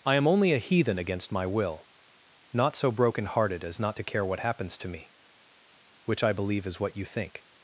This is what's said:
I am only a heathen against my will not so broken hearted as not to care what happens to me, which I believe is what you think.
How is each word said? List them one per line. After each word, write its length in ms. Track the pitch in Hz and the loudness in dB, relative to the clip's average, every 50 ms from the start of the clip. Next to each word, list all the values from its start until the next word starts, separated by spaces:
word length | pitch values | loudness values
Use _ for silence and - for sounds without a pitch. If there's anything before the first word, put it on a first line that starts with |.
| _ | _
I 100 | 139 135 | 4 2
am 120 | 143 143 | 4 4
only 260 | 151 180 202 202 180 151 | 4 4 4 4 4 2
a 40 | |
heathen 400 | 120 - - 185 175 151 110 98 | 2 2 4 4 4 4 4 0
against 340 | 90 87 92 92 90 - - | -2 -2 -4 -2 -4 -4 -2
my 140 | 107 95 92 | -2 -2 -2
will 420 | 92 98 110 104 87 78 78 - - _ - - - - _ - - - _ _ _ - | 0 0 0 0 0 -4 -8 -14 -20 _ -20 -20 -20 -20 _ -20 -20 -20 _ _ _ 0
not 220 | 120 123 151 - | 2 2 2 2
so 160 | - - 131 | 2 0 0
broken 340 | 113 110 123 120 113 - 104 | 4 4 2 2 2 0 -4
hearted 380 | 95 - 117 110 98 92 85 - | -2 0 0 0 0 -2 -4 -6
as 160 | 85 85 - | -8 -4 -2
not 180 | 110 104 107 | -2 -2 -2
to 80 | - - | -4 -8
care 220 | - - 107 98 | -4 -2 -2 -2
what 140 | 92 95 - | -2 -2 -2
happens 380 | - 117 117 - 98 87 - - | -2 -4 -4 -4 -4 -6 -4 -6
to 80 | - | -6
me, 260 | 92 85 80 - - _ _ _ - - _ - _ - - _ - - - _ _ - - - | -8 -10 -10 -14 -20 _ _ _ -20 -20 _ -20 _ -20 -20 _ -20 -20 -20 _ _ -20 -10 -4
which 180 | - 110 - - | -4 0 2 2
I 100 | 110 101 | 2 2
believe 320 | 92 101 101 104 101 92 | 0 0 -2 -2 -2 -4
is 140 | 98 87 - | -6 -4 -4
what 160 | 101 98 - | -4 -4 -4
you 100 | 101 95 | -6 -10
think. 400 | - - 117 95 85 - - _ _ - - | -6 -6 -6 -6 -6 -10 -20 _ _ -20 -20